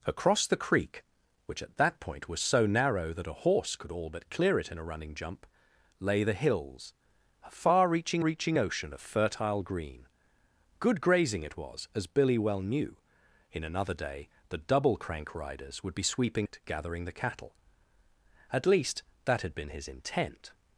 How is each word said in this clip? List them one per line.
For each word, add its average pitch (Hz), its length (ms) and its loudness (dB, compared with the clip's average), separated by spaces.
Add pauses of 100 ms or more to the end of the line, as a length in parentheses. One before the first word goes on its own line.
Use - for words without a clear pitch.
Across - 400 2
the 185 100 2
creek, - 460 0 (420)
which - 160 -8
at - 160 -14
that 160 220 2
point 71 280 -8
was - 140 -4
so 120 240 4
narrow 101 480 0
that 85 140 -8
a - 140 -10
horse - 340 2
could - 160 -12
all 82 180 -6
but 80 220 -12
clear 175 280 2
it - 120 -6
in 85 80 -10
a 80 40 -10
running 78 300 -10
jump, 82 320 -10 (540)
lay 101 240 2
the 107 100 2
hills, 90 600 -2 (500)
a - 80 -18
far 180 360 6
reaching 170 380 0
reaching 160 400 2
ocean 85 340 -2
of 69 80 -12
fertile 104 600 0
green. 73 460 -6 (720)
Good 220 200 4
grazing 147 440 4
it 76 120 -10
was, 69 380 -12
as 95 140 -4
Billy 131 300 6
well 104 240 2
knew. 117 340 -2 (560)
In 80 100 -6
another 87 320 -2
day 71 340 -8 (200)
the 85 100 -6
Double 131 380 4
Crank 78 380 -8
riders 69 500 -10
would 92 100 -6
be 101 80 -4
sweeping 113 460 0
it, - 240 -6
gathering 85 380 -6
the 92 80 -6
cattle; - 420 -8 (960)
at 131 140 0
least, 185 380 4 (220)
that 123 160 2
had 85 120 -6
been 73 160 -6
his 73 180 -8
intent. 67 680 -6 (240)